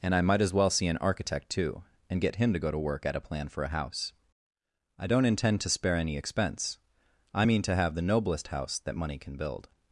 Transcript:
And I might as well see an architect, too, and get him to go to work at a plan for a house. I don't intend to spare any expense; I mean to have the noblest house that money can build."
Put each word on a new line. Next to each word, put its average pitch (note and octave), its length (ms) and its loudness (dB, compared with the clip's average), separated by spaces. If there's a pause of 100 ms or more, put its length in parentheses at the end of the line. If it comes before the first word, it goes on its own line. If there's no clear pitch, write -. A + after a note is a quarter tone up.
And F#2 140 2
I F2+ 60 6
might G2 200 4
as F#2 120 2
well G2 160 4
see - 180 0
an E2 100 0
architect, - 520 -2
too, - 340 -2 (260)
and F2+ 120 0
get F2+ 140 0
him A#2 180 2
to F2 60 0
go D2+ 120 0
to D2 60 -2
work D2 280 -2
at C#2+ 100 0
a D2 60 -2
plan D2 280 -6
for D2+ 140 -4
a D2 60 -2
house. D2+ 440 -6 (880)
I - 80 -6
don't B2 200 4
intend A2 360 2
to G2 80 -4
spare F2+ 260 0
any D#2+ 200 0
expense; - 640 -4 (560)
I G#2+ 120 2
mean A2+ 200 4
to F#2 120 0
have E2+ 180 2
the E2 80 -2
noblest F#2+ 460 0
house C#2 320 -6
that - 160 -6
money D2+ 220 -4
can - 180 -12
build." C2+ 320 -6 (240)